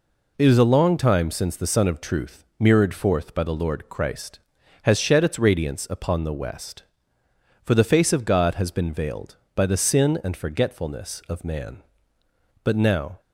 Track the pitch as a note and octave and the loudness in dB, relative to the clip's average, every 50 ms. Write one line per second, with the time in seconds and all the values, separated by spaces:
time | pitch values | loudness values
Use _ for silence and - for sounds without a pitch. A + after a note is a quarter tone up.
0 | _ _ _ _ _ _ _ - C#3+ C#3 B2 A#2+ A#2+ A#2 B2+ C#3 E3 F3 F3+ D#3 | _ _ _ _ _ _ _ 2 4 6 6 6 6 6 4 4 4 2 0 2
1 | - B2+ G2+ F2 E2 E2 - - G2 F2 - - F#2 - - A2+ G2+ F#2 D#2+ - | 2 2 2 2 0 -2 -2 -4 -4 -4 -4 -4 -6 -2 0 2 2 0 0 -4
2 | - - F#2+ D#2 B1 - - _ _ _ _ _ A2 A2 A2 A2 G#2 F2+ E2+ - | -6 -6 -4 -4 -4 -8 -14 _ _ _ _ _ 4 4 6 6 4 2 -2 -2
3 | - G2+ F2+ D2 - - _ F2 E2 E2 D#2+ D#2 E2+ D#2+ D2+ C#2+ - _ - - | 0 0 0 0 -4 -6 _ -6 -4 -4 -4 -4 -2 -4 -4 -6 -10 _ -6 -6
4 | D#2+ C2+ - - - - - _ _ _ _ _ _ _ _ _ _ A#2 G#2+ - | -6 -6 -6 -10 -16 -18 -20 _ _ _ _ _ _ _ _ _ _ 2 2 2
5 | - - D3 D3+ E3+ E3 - - A2+ G#2+ F#2+ E2 D#2+ C#2+ C#2 - - - F2+ - | 2 2 2 4 4 0 0 2 2 2 4 2 -2 -4 -6 -8 -10 -10 -10 -8
6 | - - F2+ E2 D#2+ D#2 D2+ C#2 C#2 A#1 - - - - - - _ _ _ _ | -4 -4 -2 -2 -2 -4 -6 -6 -8 -10 -10 -12 -16 -18 -18 -20 _ _ _ _
7 | _ _ _ _ _ _ _ _ _ _ _ _ _ - A#2+ A2 A2 - D3 D#3+ | _ _ _ _ _ _ _ _ _ _ _ _ _ 2 2 2 4 4 4 2
8 | E3+ - F3 C#3+ A2 A2 G2 F2+ F2 E2+ - - G2 F2 - F#2+ F2 E2 D2+ D#2+ | 4 2 0 -2 0 0 2 2 2 2 0 -2 -6 -4 -2 -4 -4 -4 -4 -4
9 | D#2+ D2 A#1 G1+ G1+ - - _ _ _ _ - F#2+ F#2 G2 F2+ - - - C#3 | -6 -6 -6 -10 -12 -16 -20 _ _ _ _ -2 0 0 0 0 0 0 2 2
10 | C3+ D3 D#3 - - F#2 F2 - - D#2+ D#2 - B2 - - - F2 D2+ C#2+ - | 2 2 0 -2 -4 -6 -6 -6 -8 -8 -2 -2 -4 -4 -4 -8 -8 -8 -8 -10
11 | - - - - _ - E2+ - - E2 D#2+ D2 B1+ G#1 - - _ _ _ _ | -12 -14 -16 -16 _ -10 -10 -8 -6 -8 -8 -8 -8 -10 -14 -18 _ _ _ _
12 | _ _ _ _ _ _ _ _ _ _ _ _ _ A#2 G#2+ G#2+ G#2+ A2 G2 E2 | _ _ _ _ _ _ _ _ _ _ _ _ _ -2 0 2 2 2 0 -2
13 | C#2 D2 F#2 - _ _ | -4 -8 -14 -18 _ _